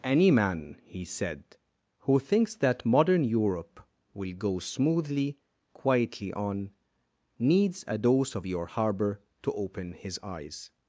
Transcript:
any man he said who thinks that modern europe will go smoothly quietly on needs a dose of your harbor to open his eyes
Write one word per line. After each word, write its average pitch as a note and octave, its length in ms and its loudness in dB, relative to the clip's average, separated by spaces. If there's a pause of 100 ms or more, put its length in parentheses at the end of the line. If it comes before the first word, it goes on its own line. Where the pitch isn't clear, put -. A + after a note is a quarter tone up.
any D#3 280 4
man F#2 520 2
he F2+ 220 -8
said E2 520 -8 (420)
who C3+ 180 2
thinks G#3 380 0
that B2+ 300 0
modern D#3+ 380 4
europe G#2+ 580 0 (340)
will F#2+ 180 -6
go F#2+ 240 -2
smoothly C#3+ 800 -2 (360)
quietly A#2+ 600 0
on G2+ 380 -4 (680)
needs F3+ 500 2
a A2 120 -4
dose C3 340 2
of F#2 140 -6
your F2 200 -4
harbor G2+ 540 -2 (220)
to - 100 -2
open F#2 400 -6
his F2+ 320 -10
eyes E2 480 -12 (160)